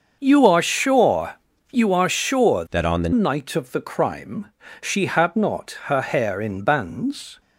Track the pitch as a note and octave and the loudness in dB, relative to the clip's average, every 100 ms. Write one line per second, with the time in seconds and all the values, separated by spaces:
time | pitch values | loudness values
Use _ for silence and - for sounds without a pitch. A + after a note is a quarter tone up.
0 | _ _ C4+ C#4+ A#3+ E3+ - - C4+ C4+ | _ _ 4 6 8 6 2 -2 2 4
1 | F3 F2 E2 - _ _ _ A#3+ A3 F3+ | 4 2 -4 -12 _ _ _ 0 2 2
2 | F3+ - - C4+ G#3+ G2+ E2 F2 E2 E2+ | 0 -2 -2 2 2 2 -2 -2 0 0
3 | E2+ B3 F3 D3 - E3 C3 D#3 - - | 0 0 0 -2 -4 -8 -4 -8 -6 -2
4 | C3+ D2 C#2 D3+ - _ - - - G3+ | -2 -4 -12 -12 -12 _ -20 -14 -6 -2
5 | D#3+ - E3+ A3 F#3 F2 - - - C3+ | 0 2 0 0 -2 -2 -10 -16 -4 -4
6 | B2+ D3 G#2+ F#2+ A2 F#2+ G2+ D3 G2+ - | -2 -2 -2 -4 -6 -4 0 -2 -2 -6
7 | C4 C#4+ - - _ | -8 -8 -16 -20 _